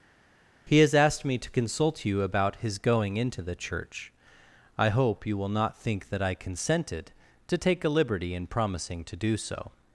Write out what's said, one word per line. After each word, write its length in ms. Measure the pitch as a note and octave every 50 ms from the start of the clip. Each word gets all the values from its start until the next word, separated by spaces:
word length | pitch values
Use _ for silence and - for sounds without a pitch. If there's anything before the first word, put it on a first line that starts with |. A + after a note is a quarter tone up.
| _ _ _ _ _ _ _ _ _ _ _ _ _
"He 120 | - D3 D3+
has 140 | D#3 C#3+ C#3+
asked 300 | D3 D3 D3+ - - -
me 140 | C#3 B2+
to 120 | A#2 - -
consult 540 | - C3 A#2 A2 - - D#3 D#3+ D3+ - -
you 180 | G#2+ G2 G2+
about 340 | G2 F#2 F#2+ G2+ G2 G2 -
his 220 | - - A2+ G2
going 380 | G2 - A#2+ A#2 A2+ G#2+ G2 G2
into 260 | G#2+ B2 B2+ - -
the 140 | E2+ F2 F2
Church. 560 | - - - F2+ E2+ E2 - - - - - _ _ _ - - - - - - - _ _ _
I 120 | - A2 A2
hope 360 | G#2 C3 C3+ A#2 G2+ - -
you 120 | G#2+ G#2
will 120 | G2 G2 G2
not 320 | G#2 G#2+ A2 G#2 - -
think 280 | - A#2 G#2+ F#2+ - -
that 120 | G2+ F#2+
I 140 | G2 F#2+ F2+
consented 800 | - - F#2+ F2+ - - - D#3 E3+ D#3 - F2 D#2+ - - - _ _ _ _ _ _
to 100 | - F3+
take 280 | E3 - F#3 F3+ F3 -
a 60 | D#3+
liberty 440 | D3 D#3+ D#3 A#2 G#2+ F2 F2 F2 F2+
in 140 | F2 F2+
promising 560 | - - A#2+ A2+ G#2 F#2+ F2+ - - F2+ E2+ E2
to 120 | - -
do 220 | F2 A2 A2 A2+
so." 320 | G#2 - - - - - - _ _ _ _